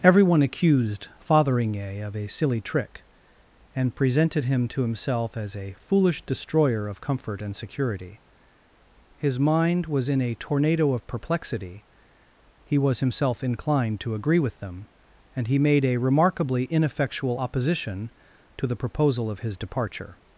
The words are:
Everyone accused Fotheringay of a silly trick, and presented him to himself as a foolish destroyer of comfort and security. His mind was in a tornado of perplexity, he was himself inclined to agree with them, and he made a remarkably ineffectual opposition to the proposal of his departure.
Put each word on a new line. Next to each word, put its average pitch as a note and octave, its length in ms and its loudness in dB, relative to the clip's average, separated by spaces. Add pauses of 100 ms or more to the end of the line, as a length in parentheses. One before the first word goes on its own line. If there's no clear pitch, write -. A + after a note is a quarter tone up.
Everyone F3+ 380 8
accused C3 680 2 (100)
Fotheringay A2+ 800 0
of G#2 160 -8
a G#2 100 -4
silly A#2+ 340 -2
trick, - 440 -6 (720)
and B2+ 180 0
presented C#3 520 2
him B2 240 0
to - 120 -4
himself A#2 560 -4
as G#2 180 -8
a G2 200 -10
foolish F#3+ 500 0
destroyer C3 640 0
of G2+ 140 -10
comfort A2+ 380 -4
and G2+ 160 -8
security. G#2 640 -6 (960)
His C3 240 -2
mind E3 460 2
was C#3+ 240 -2
in C#3 100 0
a B2 140 -2
tornado D3 600 0
of A#2 100 -8
perplexity, G#2 800 -6 (800)
he C#3+ 160 0
was C3+ 220 2
himself B2+ 420 0
inclined B2 560 0
to A2+ 160 -4
agree D3 240 2
with C3 200 -2
them, F#2+ 280 -12 (480)
and A#2+ 120 -2
he C3+ 120 2
made C#3+ 260 4
a B2 120 2
remarkably C3 640 2
ineffectual C#3+ 760 -2
opposition B2 760 -4 (440)
to B2+ 120 -4
the A#2+ 80 -2
proposal B2 520 0
of G#2 120 -8
his G#2+ 160 -6
departure. G2 640 -8 (180)